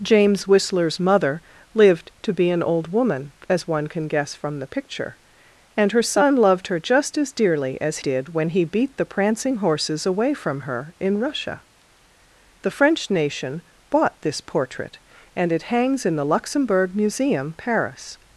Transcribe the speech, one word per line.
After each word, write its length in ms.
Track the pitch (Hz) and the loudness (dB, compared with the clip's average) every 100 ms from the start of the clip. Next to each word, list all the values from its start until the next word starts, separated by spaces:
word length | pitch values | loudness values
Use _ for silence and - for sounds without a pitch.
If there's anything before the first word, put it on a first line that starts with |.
James 460 | 202 220 202 196 190 | 4 6 6 2 4
Whistler's 520 | 196 - 185 170 156 | 4 4 0 0 0
mother 420 | 180 196 139 156 - - - | 2 4 2 -4 -12 -20 -6
lived 380 | 220 208 165 - _ | 4 6 6 -2 _
to 100 | - | -6
be 160 | 185 175 | 0 0
an 140 | 175 | 2
old 280 | 156 165 160 | 0 -2 0
woman, 400 | 202 254 139 143 _ - | 0 0 -2 -8 _ -2
as 200 | 180 - | -2 0
one 180 | 156 151 | -2 -2
can 200 | 175 156 | -6 -2
guess 260 | 151 143 | -2 -2
from 260 | - 147 147 | -6 -8 -6
the 80 | 131 | -6
picture, 520 | 277 - - - - _ _ _ _ _ - | -8 -8 -8 -8 -10 _ _ _ _ _ 0
and 140 | 202 | 2
her 100 | 233 | 2
son 340 | 226 208 285 | 2 2 4
loved 320 | 269 202 185 - | 6 4 4 0
her 120 | 175 | -6
just 380 | - 254 294 311 | 2 0 0 -4
as 140 | 277 | -4
dearly 480 | - 208 156 131 - | 0 2 2 -2 -2
as 200 | 156 - | -4 -2
did 340 | 147 131 139 | -2 -2 -2
when 180 | 160 165 | -2 0
he 140 | 180 | 0
beat 320 | 165 208 185 - | 0 0 -2 -2
the 100 | 170 | -4
prancing 500 | - 202 220 269 240 | 0 0 0 -2 0
horses 500 | 190 151 - 156 196 | 0 0 -2 -2 -2
away 280 | 185 254 | 0 -2
from 280 | 285 165 139 | -2 -4 -6
her, 320 | 139 123 147 - | -6 -8 -8 -4
in 180 | 190 202 | -2 0
Russia. 440 | 262 - - - _ _ _ _ _ _ _ _ _ _ | -2 -6 -8 -10 _ _ _ _ _ _ _ _ _ _
The 80 | 196 | -8
French 400 | - 285 330 - | 2 2 2 0
nation 500 | 185 147 - 135 156 _ _ _ | -2 -2 -4 -8 -10 _ _ _
bought 320 | 294 302 - | 0 0 -2
this 180 | 156 - | -6 -6
portrait, 580 | - 165 131 - - - _ - - | -6 -4 -4 -6 -12 -14 _ -20 -12
and 160 | - 175 | -4 -2
it 120 | 165 | -2
hangs 440 | - 240 254 269 196 | -2 -2 0 0 -2
in 100 | 156 | -2
the 100 | 143 | 0
Luxembourg 680 | 180 - 294 254 190 185 | 0 0 -2 0 0 0
Museum, 600 | 196 208 - 277 160 143 160 | 0 -2 0 0 0 -4 -8
Paris. 640 | - 220 117 123 - - _ | -2 -2 -2 -6 -18 -20 _